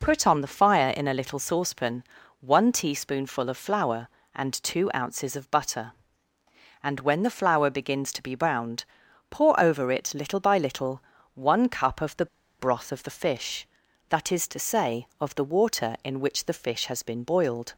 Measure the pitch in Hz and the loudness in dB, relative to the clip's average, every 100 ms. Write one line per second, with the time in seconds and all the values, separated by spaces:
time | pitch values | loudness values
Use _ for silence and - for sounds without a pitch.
0 | - 302 202 151 139 - 202 185 131 - | 2 2 4 2 0 4 6 6 4 0
1 | 143 131 135 143 - 170 180 - 123 120 | -2 -2 -4 -6 -2 -2 -2 -2 -4 -4
2 | - - - _ 127 151 233 - 160 143 | -10 -20 -20 _ 4 6 6 2 -2 -4
3 | - 139 135 - 127 131 - 208 151 113 | -4 -4 -4 -4 -4 -6 -4 -2 0 -2
4 | 120 _ _ - 135 - - 170 196 135 | -6 _ _ -6 -6 -4 -4 -2 0 -2
5 | 123 - 135 143 135 147 - 123 113 _ | -4 -6 -8 -8 0 0 0 -8 -10 _
6 | _ _ _ _ _ _ - _ 143 135 | _ _ _ _ _ _ -20 _ -6 0
7 | 135 151 226 - 185 160 143 139 139 139 | 2 2 0 2 2 4 4 0 -4 -4
8 | 139 - 131 131 135 127 117 120 - _ | -4 -8 -10 -2 0 0 -4 -8 -12 _
9 | _ _ _ - 302 - 170 143 127 127 | _ _ _ 2 4 6 4 2 0 -2
10 | - 147 143 196 202 196 139 - 131 131 | -4 -8 -6 0 2 2 2 -2 -6 -6
11 | _ _ _ - 135 190 247 - 131 - | _ _ _ -2 2 4 2 2 -2 0
12 | 156 - 170 _ _ _ 127 120 - 135 | -6 -2 -4 _ _ _ 0 0 -2 -8
13 | - - 175 123 - - - _ _ _ | -8 -4 -2 -2 -6 -10 -12 _ _ _
14 | _ 156 - 175 - 123 - 226 143 117 | _ -2 0 -2 -2 -6 -2 0 0 -2
15 | - _ 143 - 143 175 226 - 117 117 | -8 _ -4 -2 0 2 2 2 -4 -4
16 | 135 135 139 - - 165 - 113 - 123 | -6 -2 -2 -2 -4 -4 -4 -4 -4 -6
17 | - 117 120 180 151 120 120 | -6 -8 0 2 2 -2 -8